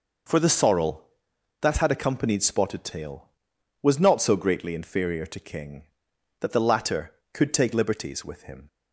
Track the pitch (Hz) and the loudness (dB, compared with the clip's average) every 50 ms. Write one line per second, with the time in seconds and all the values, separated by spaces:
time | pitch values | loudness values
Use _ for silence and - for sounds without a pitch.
0 | _ _ _ _ _ - - 160 156 170 - - 143 113 98 87 80 80 76 - | _ _ _ _ _ 0 2 2 4 2 2 4 4 4 4 4 0 -2 -4 -8
1 | _ _ _ _ _ _ _ _ _ _ _ _ - 151 143 - 165 151 135 - | _ _ _ _ _ _ _ _ _ _ _ _ 0 0 2 2 2 2 0 0
2 | - 135 135 123 - 117 104 101 - - - - 98 92 - 92 _ - - 82 | -2 -4 -2 -2 -2 -2 0 0 0 0 0 0 0 0 -2 -10 _ -10 -10 -10
3 | 76 73 69 69 _ _ _ _ _ _ _ _ _ _ _ _ - 143 139 139 | -10 -10 -12 -14 _ _ _ _ _ _ _ _ _ _ _ _ 2 2 2 6
4 | 185 202 160 120 - - 107 90 95 95 87 - - 87 82 80 80 - - 98 | 6 6 6 4 4 2 2 2 2 0 0 0 -2 -6 -6 -6 -8 -4 -4 -2
5 | 92 87 85 80 80 - - - _ - - 78 73 71 71 71 - _ _ _ | -2 -2 -2 -4 -6 -8 -12 -14 _ -12 -12 -12 -10 -12 -14 -18 -20 _ _ _
6 | _ _ _ _ _ _ _ _ - - - 120 113 117 113 113 - - 104 80 | _ _ _ _ _ _ _ _ -6 -2 0 2 2 2 2 0 0 -4 -4 -4
7 | 85 92 _ _ _ _ _ - 147 139 - - 131 110 110 113 107 110 107 - | -6 -8 _ _ _ _ _ -2 -2 0 2 0 0 2 2 0 0 0 -2 -4
8 | - 71 67 - - - 73 - - - 67 65 71 73 _ _ _ _ | -6 -10 -10 -10 -12 -12 -16 -14 -16 -16 -16 -16 -18 -20 _ _ _ _